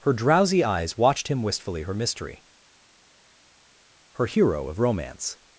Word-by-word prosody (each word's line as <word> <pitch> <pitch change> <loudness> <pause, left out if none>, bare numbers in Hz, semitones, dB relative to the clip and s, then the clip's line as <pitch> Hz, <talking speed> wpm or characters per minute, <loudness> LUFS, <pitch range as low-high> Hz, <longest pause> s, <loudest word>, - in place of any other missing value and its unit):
Her 140 - +2
drowsy 175 - +4
eyes 85 - -2
watched 130 +5 +3
him 140 -6 -2
wistfully 95 -5 -4
her 95 - -7
mystery, 115 +3 -5 1.7
her - - -1
hero - - +1
of 90 - -10
romance. 120 -9 -2
115 Hz, 130 wpm, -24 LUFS, 95-140 Hz, 1.7 s, drowsy